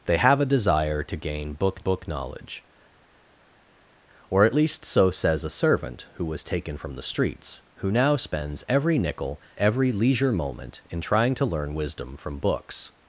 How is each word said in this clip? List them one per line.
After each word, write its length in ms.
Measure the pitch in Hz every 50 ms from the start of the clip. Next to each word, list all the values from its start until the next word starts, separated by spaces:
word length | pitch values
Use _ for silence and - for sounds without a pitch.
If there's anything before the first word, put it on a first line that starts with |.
| _
They 120 | - 85
have 240 | 82 117 127 139 135
a 60 | 143
desire 560 | 127 139 127 101 98 78 76 78 76 78 76 76
to 120 | - -
gain 380 | 78 73 78 76 76 73 76 76
book 300 | - 98 95 - -
book 300 | - 95 95 - - -
knowledge, 580 | 78 71 65 64 - - - - - - _ _ _ _ _ _ _ _ _ _ _ _ _ _ _ _ _ _ _ _ _ _ _ _ _ _ _ _ _ _ - - - -
or 140 | 95 95 104
at 100 | 113 -
least 300 | 151 151 156 - - -
so 260 | - - 117 95 92
says 340 | - - - 85 80 76 82
a 60 | 78
servant 560 | - - - 160 131 82 71 64 60 - - - -
who 100 | - 85
was 180 | 80 78 76
taken 340 | - - 92 87 - 78 73
from 180 | 71 - 73 67
the 80 | 64
streets, 580 | - - - - 131 87 - - - - - - _ _ _
who 140 | - - 98
now 260 | 104 120 131 147 147
spends 480 | 139 - - - 76 73 73 73 71 - -
every 300 | 123 139 139 165 165 131
nickel 420 | 90 76 71 - 69 69 73 - - - -
every 340 | - 101 107 110 131 131 131
leisure 400 | 110 98 113 127 131 110 139 131
moment 480 | 117 85 73 69 62 60 64 58 - - _ -
in 120 | - 85
trying 320 | 82 - 104 107 117 127 135
to 120 | - 143
learn 280 | 113 85 76 73 73 73
wisdom 420 | 78 76 73 - - 64 64 67
from 240 | - - 76 73 69
books. 520 | - 101 80 - - - - - - - - _ _